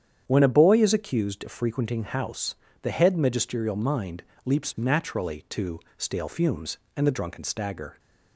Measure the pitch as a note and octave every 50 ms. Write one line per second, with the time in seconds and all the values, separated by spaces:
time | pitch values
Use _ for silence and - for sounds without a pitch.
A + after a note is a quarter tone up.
0 | _ _ _ _ _ - B2+ C#3 C#3 C3 A2+ D3 D#3 F#3 G#3+ A#3 A3 F#3+ G#3 G#3
1 | - - - A2+ G2+ G2+ G2 _ - - - - B2 A#2 - - A#2+ G#2+ A#2+ A2+
2 | G#2+ - - C3 A#2+ - G2+ - - - - _ _ _ _ _ - B2 - -
3 | E3+ F#3+ F#3 E3+ D3 B2+ A#2 A#2+ - - - A#2 A2+ A2 F#2+ G#2 A2 C3+ D3 B2+
4 | G2 F2+ E2 F2+ - _ _ _ _ B2+ C#3 D3 - - - - A#2 B2+ C#3+ E3
5 | - - - A2 F#2 E2+ D2+ D2+ _ _ - - G2+ F2 E2 E2 _ _ _ _
6 | - - - F2+ D#2+ D2+ - - E3+ D#3+ G#2 - - - - _ _ _ _ C#3+
7 | C#3+ D3 C3+ G#2 F2+ E2+ - - A2 - - A2 G2+ G2+ F#2+ D#2+ D2+ C#2+ - _
8 | _ _ _ _ _ _ _